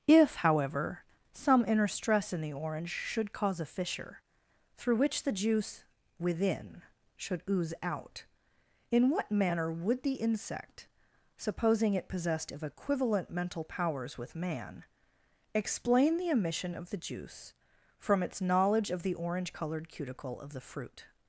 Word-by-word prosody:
If, 310 -1 +10
however, 155 -3 +2 0.3
some 260 -4 +6
inner 215 -1 +4
stress 210 -1 +1
in 170 - -2
the 150 -1 -5
orange 155 +3 -5
should 220 +3 -2
cause 195 -4 -1
a 165 - -3
fissure, 180 +4 -5 0.5
through 240 -1 +1
which 280 +5 +2
the 280 - +1
juice 215 +1 0 0.4
within 175 +2 -1 0.3
should 180 -3 -5
ooze 175 -4 +1
out, - - -6 0.7
in 240 +3 +6
what 400 - -1
manner 175 -5 +2
would 210 - -1
the 275 -1 +1
insect 225 -3 -4 0.5
(supposing 225 -2 +2
it 185 -3 -2
possessed 170 -3 -2
of 150 - -11
equivalent 215 - -1
mental 175 -2 -4
powers 150 -6 -3
with 120 +5 -10
Man) 175 +2 -6 0.7
explain 250 +9 +4
the 355 -1 -2
emission 180 - 0
of 175 - -10
the 205 - -3
juice 175 - -9 0.5
from 200 -3 +3
its 180 - -5
knowledge 190 +3 +4
of 180 -1 -3
the 185 -2 0
orange 175 +1 -3
colored 160 0 -5
cuticle 130 -2 -8
of 145 +1 -13
the 130 - -8
fruit? - - -11
185 Hz, 145 wpm, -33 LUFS, 165-225 Hz, 0.7 s, If